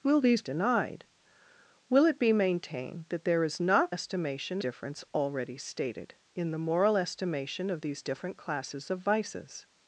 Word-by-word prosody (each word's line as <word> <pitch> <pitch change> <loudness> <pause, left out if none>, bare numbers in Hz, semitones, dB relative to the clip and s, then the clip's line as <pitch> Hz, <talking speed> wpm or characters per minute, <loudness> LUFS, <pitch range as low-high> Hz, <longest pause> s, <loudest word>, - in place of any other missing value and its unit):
Will 290 +1 +5
these 240 -4 +5
denied? 190 - 0 0.8
Will 270 +4 +7
it 330 - +4
be 230 -2 +5
maintained 175 -6 -1
that 170 -2 -5
there 170 -2 +3
is 155 +2 -3
not 180 0 +5
estimation 175 -1 -4
difference 140 -2 -6
already 135 -3 -2
stated, - - -6 0.2
in 170 -2 -2
the 160 - -4
moral 175 +6 +3
estimation 180 0 -2
of 170 -4 -3
these 145 -2 -5
different 180 +8 -6
classes 140 -2 -6
of 185 -1 -2
vices? 210 +2 -2
175 Hz, 150 wpm, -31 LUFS, 145-200 Hz, 0.8 s, Will